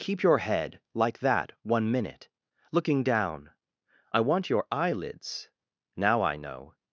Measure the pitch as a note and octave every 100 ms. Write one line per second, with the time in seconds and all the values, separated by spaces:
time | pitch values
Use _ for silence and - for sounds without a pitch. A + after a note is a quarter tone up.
0 | - G3 F3+ C3+ G#2 F#2 D2+ - _ A2
1 | A#2 - C3 A2 C2+ _ G#2+ A2+ A2 B2
2 | F2+ - - _ _ _ _ E3+ E3 C#3
3 | B2+ A2+ F#2+ D2+ D2+ _ _ _ _ _
4 | _ A2+ A#2 F3+ F3+ A#2 - C3 F3 A2+
5 | D2 - - - - _ _ _ _ -
6 | G2+ A#2 F2+ D2+ C#2+ C2 C#2+ _ _